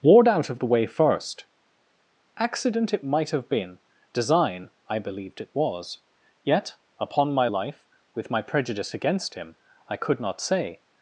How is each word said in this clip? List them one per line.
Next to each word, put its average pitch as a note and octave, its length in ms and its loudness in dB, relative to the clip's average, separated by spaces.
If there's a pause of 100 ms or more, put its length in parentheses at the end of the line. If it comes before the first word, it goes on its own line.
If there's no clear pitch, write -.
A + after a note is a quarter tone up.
Ward A3 260 10
out F#3+ 220 2
of B2+ 100 -8
the C3 60 0
way A#2 220 2
first! - 580 0 (920)
Accident A3+ 560 -2
it F#3+ 100 -4
might C#3+ 260 0
have C3+ 180 -4
been, F#2+ 320 -4 (340)
design A#2+ 580 0 (160)
I A2 120 -2
believed G2 400 -10
it A2 140 -12
was. A#2 460 -6 (440)
Yet, D#3+ 320 0 (240)
upon C#3+ 340 0
my B2+ 140 2
life, A2 440 -4 (260)
with - 160 -8
my A2 120 0
prejudice A#2+ 520 -4
against D#3 400 -4
him E2 220 -14 (320)
I G#2+ 80 -6
could B2+ 240 -4
not G2+ 200 -6
say. B2+ 420 -4 (200)